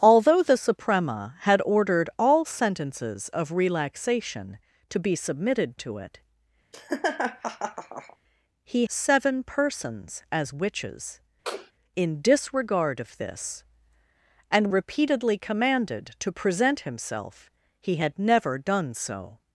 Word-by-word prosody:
Although 230 Hz, +11 st, +9 dB
the 280 Hz, -7 st, +5 dB
Suprema 165 Hz, -, -1 dB
had 200 Hz, -1 st, +6 dB
ordered 200 Hz, -5 st, +3 dB
all 285 Hz, +8 st, +6 dB
sentences 140 Hz, -, -3 dB
of 165 Hz, -2 st, -3 dB
relaxation 170 Hz, -, -2 dB, 0.3 s
to 205 Hz, -, -2 dB
be 195 Hz, -4 st, 0 dB
submitted 165 Hz, -, -2 dB
to 105 Hz, -3 st, -9 dB
it, 95 Hz, -, -16 dB, 2.4 s
he 245 Hz, -1 st, +1 dB
seven 275 Hz, +1 st, +3 dB
persons 180 Hz, -, -4 dB
as 150 Hz, -4 st, -2 dB
witches, 195 Hz, +9 st, -6 dB, 0.7 s
in 160 Hz, -5 st, -2 dB
disregard 220 Hz, -, +2 dB
of 120 Hz, -4 st, -10 dB
this, -, -, -7 dB, 0.9 s
and 205 Hz, -1 st, +5 dB
repeatedly 235 Hz, +3 st, +1 dB
commanded 235 Hz, +3 st, -1 dB
to 195 Hz, -, -3 dB
present 245 Hz, +10 st, +2 dB
himself, 120 Hz, -6 st, -9 dB, 0.3 s
he 185 Hz, -4 st, -2 dB
had 155 Hz, +2 st, -2 dB
never 210 Hz, -, +3 dB
done 165 Hz, -2 st, -1 dB
so. 105 Hz, 0 st, -8 dB
195 Hz, 105 wpm, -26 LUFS, 145-240 Hz, 2.4 s, Although